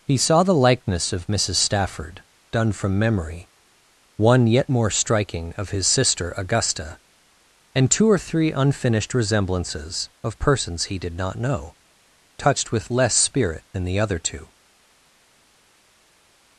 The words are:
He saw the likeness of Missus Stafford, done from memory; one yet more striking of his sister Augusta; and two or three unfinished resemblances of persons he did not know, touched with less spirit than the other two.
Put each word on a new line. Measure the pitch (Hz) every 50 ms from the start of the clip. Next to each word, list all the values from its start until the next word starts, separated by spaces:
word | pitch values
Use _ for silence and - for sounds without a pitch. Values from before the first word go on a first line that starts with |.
| _
He | - 139
saw | 120 - - 160 165 185
the | 190 185
likeness | 147 127 123 127 - _ - 92 85 - - 110
of | 92 87 -
Missus | 107 95 - - 87 -
Stafford, | - - 107 101 95 - - - 80 85 90 - _ _ _ _ _ _
done | - 117 113 110
from | 98 - - 98 95
memory; | 101 110 117 113 98 82 80 85 85 - _ _ _ _ _ _ _ _ _ _ _ _ _ _
one | - 104 113 123 127 120
yet | 110 113 127 147
more | - 135 120 113 104
striking | - - - - 120 104 104 - - 85 85 85 -
of | - 98 -
his | - 98 90
sister | - - 135 131 - - - - 85
Augusta; | - - 98 92 113 113 - - - - - 76 - - _ _ _ _ _ _ _ _ _ _ _ _ _ _ _
and | 135 131 123
two | - - 208 220
or | 208
three | 170 - - - 165 160 156
unfinished | - 143 135 143 135 - - 127 113 107 - - -
resemblances | 127 110 98 110 104 98 90 92 90 85 - - 82 78 82 85 - - - _ _ -
of | 117 - _
persons | - 147 139 123 - - 85 82 -
he | - 98
did | 90 - 87 85
not | 85 92 95 -
know, | 110 117 135 135 - - 82 - _ _ _ _ _ _ _ _ _ _ _ _ -
touched | - 147 131 - - -
with | 123 110 - -
less | 120 123 131 110 -
spirit | - - - - 139 120 87 80 - _ _ -
than | 95 90
the | 90 92 101
other | 107 101 95
two. | 85 - - - - - - _ _ _ _ _ _ _ _ _ _ _ _ _ _ _ _ _ _ _ _ _ _ _ _ _ _ _ _ _ _ _ _ _ _ _ _ _ _ _ _ _